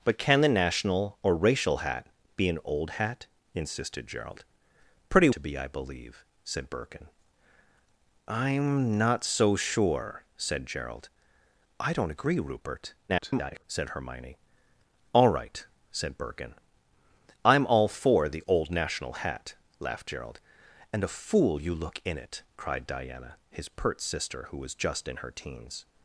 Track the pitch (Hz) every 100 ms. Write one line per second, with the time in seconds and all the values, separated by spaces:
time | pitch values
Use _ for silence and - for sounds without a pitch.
0 | - 110 - 139 151 104 87 - 101 92
1 | 101 - 98 85 104 135 - 71 73 62
2 | - _ _ - 92 80 - 73 82 -
3 | 107 123 - _ _ - 78 - - -
4 | - 60 57 - - _ _ _ _ _
5 | _ 190 165 95 73 69 67 69 65 64
6 | 60 - _ _ - - 67 62 60 -
7 | - _ _ _ _ _ _ _ _ _
8 | _ _ - 110 135 139 143 143 123 104
9 | 113 120 - - 107 98 - - 98 69
10 | 57 - _ _ - 71 64 69 60 58
11 | - _ _ _ _ _ _ _ 127 165
12 | 90 78 143 170 71 62 - 64 - -
13 | - 92 - 131 69 - _ - 71 -
14 | 64 64 62 67 _ _ _ _ _ _
15 | _ 120 123 71 57 - - _ _ -
16 | 76 69 64 - 58 - _ _ _ _
17 | _ _ _ _ 113 139 131 113 107 -
18 | 139 101 76 78 - 90 78 87 78 -
19 | 65 - - 60 - - _ _ 67 58
20 | - 65 58 62 _ _ - - - 107
21 | 90 - - 214 127 73 80 82 82 -
22 | - 76 58 - _ - - 67 62 65
23 | 65 64 62 - _ - - - 117 -
24 | - 76 - 64 - 71 67 - 80 69
25 | - 64 62 - - 62 58 - - _